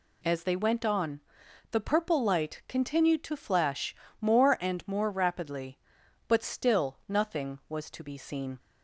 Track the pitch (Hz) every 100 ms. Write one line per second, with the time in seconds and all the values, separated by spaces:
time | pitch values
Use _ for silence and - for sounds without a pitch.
0 | _ _ 170 170 - 180 214 233 226 208
1 | 156 147 _ _ - - _ 226 - 320
2 | 330 311 220 180 156 - - 254 254 320
3 | 320 320 - 302 - 185 151 135 - -
4 | - _ 214 233 269 262 185 180 - 196
5 | 214 190 180 175 147 143 135 - _ _
6 | _ _ _ 220 - - 247 208 139 -
7 | - 202 214 156 139 139 _ 156 147 -
8 | 147 139 - 139 135 127 _ _